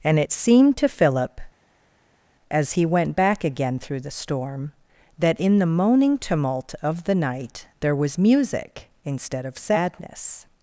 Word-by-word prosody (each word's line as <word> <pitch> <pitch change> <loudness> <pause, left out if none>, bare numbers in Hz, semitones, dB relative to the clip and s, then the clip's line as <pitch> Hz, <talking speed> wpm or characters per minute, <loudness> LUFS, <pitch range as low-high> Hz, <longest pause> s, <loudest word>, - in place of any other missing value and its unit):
And 155 0 +3
it 150 - 0
seemed 260 +3 +6
to 285 - +2
Philip, 135 - 0 1.1
as 150 -2 0
he 175 -2 +2
went 170 0 0
back 195 +2 +2
again 135 -5 -3
through 135 +1 -8
the 145 +3 -12
storm, 135 +1 -6 0.5
that 165 -1 +1
in 200 +2 +4
the 185 - +3
moaning 245 +12 +3
tumult 135 - -3
of 160 +4 -4
the 195 - 0
night 130 -8 -4
there 145 -1 0
was 145 +2 -2
music 240 +6 +1 0.2
instead 130 -1 -6
of 130 - -11
sadness. 180 -4 -3
160 Hz, 150 wpm, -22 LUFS, 135-195 Hz, 1.1 s, seemed